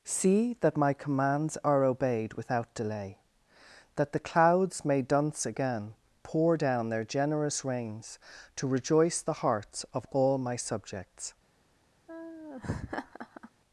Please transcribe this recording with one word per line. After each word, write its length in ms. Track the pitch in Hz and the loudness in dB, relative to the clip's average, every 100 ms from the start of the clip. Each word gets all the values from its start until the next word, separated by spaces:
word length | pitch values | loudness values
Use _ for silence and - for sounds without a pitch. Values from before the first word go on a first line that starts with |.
See 520 | - - 190 202 240 233 | -6 0 4 4 2 2
that 180 | 156 151 | 0 4
my 160 | 143 | 2
commands 640 | 139 147 135 139 143 156 - | 0 -2 0 2 0 -2 -2
are 200 | 147 139 | 2 4
obeyed 500 | 135 123 131 117 110 | 4 2 0 0 -4
without 400 | - - 120 117 | -8 -2 -2 -2
delay, 460 | - 107 107 98 98 _ _ _ _ - - _ - | -6 -4 -4 -8 -14 _ _ _ _ -20 -20 _ -2
that 180 | 147 | -2
the 60 | 151 | -2
clouds 680 | - 170 165 180 185 - 147 | 0 6 6 6 2 -2 0
may 160 | 139 | 0
dunce 440 | 127 143 151 - 123 | 2 2 2 -2 -6
again 480 | 110 131 117 107 - _ _ | -2 -4 -4 -8 -14 _ _
pour 320 | - 160 165 165 | -4 2 2 2
down 340 | 147 123 113 | 2 0 0
their 140 | 110 | -2
generous 640 | 110 135 147 151 147 - 135 | -2 -2 0 0 -2 -4 -4
rains 520 | 123 113 110 - - - - - - | -4 -4 -10 -14 -20 -20 -20 -16 -6
to 120 | 139 | -2
rejoice 540 | 131 - 156 165 - | -2 4 4 4 0
the 200 | - 151 | -4 0
hearts 440 | 151 107 - - - | 0 0 -2 -14 -8
of 120 | 131 - | -8 -2
all 260 | 139 135 135 | 2 2 2
my 180 | 123 123 | -2 -6
subjects." 760 | - 110 - 101 90 - - _ _ _ _ _ _ _ - 330 330 320 311 262 - - - - - - - - - _ _ | -4 -6 -6 -12 -12 -14 -16 _ _ _ _ _ _ _ -18 -14 -14 -14 -16 -12 -8 -8 -6 -10 -10 -18 -18 -18 -20 _ _